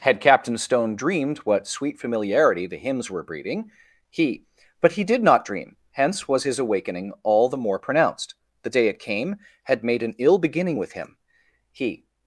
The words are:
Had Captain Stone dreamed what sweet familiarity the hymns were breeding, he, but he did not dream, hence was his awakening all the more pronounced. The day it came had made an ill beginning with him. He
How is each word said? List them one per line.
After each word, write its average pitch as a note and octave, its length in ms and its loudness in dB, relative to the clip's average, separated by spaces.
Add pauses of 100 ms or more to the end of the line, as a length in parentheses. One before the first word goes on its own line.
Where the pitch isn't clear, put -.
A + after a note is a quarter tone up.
Had B2+ 180 2
Captain B2+ 380 4
Stone A2+ 380 0
dreamed D3 440 -2
what G2+ 280 0
sweet - 320 -6
familiarity A2 640 0
the E2+ 140 -12
hymns B2 320 -6
were F2+ 100 -6
breeding, G2+ 480 -8 (400)
he, D3 360 -2 (360)
but E3+ 120 4
he G#3 100 -4
did A#3 180 0
not D#3 240 6
dream, F#2 300 -8 (160)
hence D#3+ 360 -2
was C3+ 160 2
his C3 140 -2
awakening G2 640 -4
all G#2+ 280 4
the C3 140 -6
more G2 140 -2
pronounced. - 600 -2 (260)
The A#2+ 80 -6
day A#2 180 4
it G2 100 -2
came A#2+ 380 -6 (280)
had B2+ 200 0
made A#2+ 180 0
an A2+ 160 -4
ill D#3+ 200 4
beginning D#3+ 420 -2
with F2+ 140 -6
him. - 260 -12 (540)
He A2 360 -6 (180)